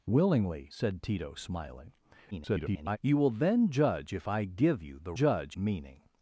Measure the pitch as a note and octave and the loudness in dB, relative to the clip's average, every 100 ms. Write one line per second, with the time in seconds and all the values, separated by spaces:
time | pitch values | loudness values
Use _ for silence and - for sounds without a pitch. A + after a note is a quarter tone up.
0 | - B2+ F#3+ C#3+ F#2+ D#2 C#2 - A2+ F2+ | 4 4 6 4 2 -2 -10 -4 -2 -2
1 | - G2 D2 C#2 - F2 D2 B1+ - _ | -2 -2 -4 -10 -8 -6 -6 -12 -18 _
2 | _ - - F#2 - F#2+ D2 F#2+ D2+ G#2+ | _ -20 -12 -10 -2 -2 0 -2 -2 -2
3 | C3 D3 C#3 A2 D#3+ A#3+ A3 C3 D3 D#2+ | 2 4 2 2 2 4 2 4 2 2
4 | C#2 F#2+ G2 G#2+ G2+ F#2 D#3 B2 D2+ C#2 | -4 -6 -2 -2 -4 2 2 2 -6 -12
5 | F2 G#2 D3 F#2+ D2 F2 G2+ F#2+ C#2 C#2 | -10 0 2 2 -4 -2 -2 -2 -6 -20
6 | _ _ | _ _